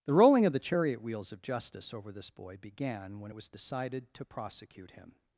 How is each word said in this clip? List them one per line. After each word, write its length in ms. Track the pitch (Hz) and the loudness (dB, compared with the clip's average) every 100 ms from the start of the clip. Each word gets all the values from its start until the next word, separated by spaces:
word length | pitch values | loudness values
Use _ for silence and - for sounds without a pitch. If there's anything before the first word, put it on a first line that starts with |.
The 80 | - | 4
rolling 340 | 151 247 269 202 | 8 10 10 6
of 60 | |
the 60 | 135 | 2
chariot 400 | - 175 160 117 | 0 0 2 -2
wheels 320 | 113 110 95 | -6 -8 -8
of 120 | 98 | -12
Justice 500 | - 120 - 98 - | -6 -6 -6 -12 -12
over 180 | 113 101 | -12 -12
this 200 | 98 - | -14 -14
boy 260 | - 92 98 | -16 -16 -14
began 640 | 104 98 139 107 95 101 | -18 -8 -8 -6 -10 -12
when 100 | 104 | -12
it 80 | |
was 140 | 110 - | -14 -16
decided 640 | 101 - 131 127 131 123 | -12 -8 -6 -6 -8 -10
to 100 | - | -18
prosecute 680 | 139 - 104 - 101 - 92 | -12 -10 -10 -12 -16 -18 -20
him." 240 | - 85 _ _ | -20 -20 _ _